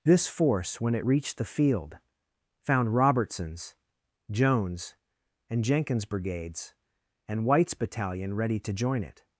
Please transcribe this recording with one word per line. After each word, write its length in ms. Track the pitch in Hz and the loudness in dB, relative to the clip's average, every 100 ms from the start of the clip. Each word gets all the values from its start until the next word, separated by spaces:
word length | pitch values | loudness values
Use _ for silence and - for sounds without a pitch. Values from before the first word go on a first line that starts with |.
This 220 | 151 175 | 6 4
force 560 | - - 160 98 90 - | 4 2 2 2 -2 -4
when 140 | 117 | -2
it 100 | 117 | 0
reached 360 | 113 139 143 - | 2 2 0 -8
the 60 | |
field 540 | 110 - 147 107 73 - _ _ _ _ _ _ | -6 2 2 2 -4 -16 _ _ _ _ _ _
found 340 | - 131 117 | 0 2 2
Robertson's, 800 | 117 135 127 104 - 82 82 - _ _ _ _ _ - | 4 4 2 -2 -6 -8 -8 -14 _ _ _ _ _ -8
Jones', 640 | 107 135 123 92 87 - _ _ _ _ _ _ | 0 2 2 0 -6 -12 _ _ _ _ _ _
and 140 | 117 | -2
Jenkins' 400 | 113 147 156 120 | 2 0 0 -2
brigades, 720 | 101 101 92 87 82 82 - _ _ _ _ _ - | -2 -4 -4 -6 -8 -12 -16 _ _ _ _ _ -8
and 200 | 107 113 | -2 2
White's 280 | 147 175 | 2 2
battalion 600 | - 113 - 98 92 95 | -2 -6 -4 -6 -4 -4
ready 260 | 101 113 107 | -2 -2 -2
to 140 | - | -4
join 300 | 98 123 131 | -2 -2 -2
it. 220 | 73 - _ | -4 -12 _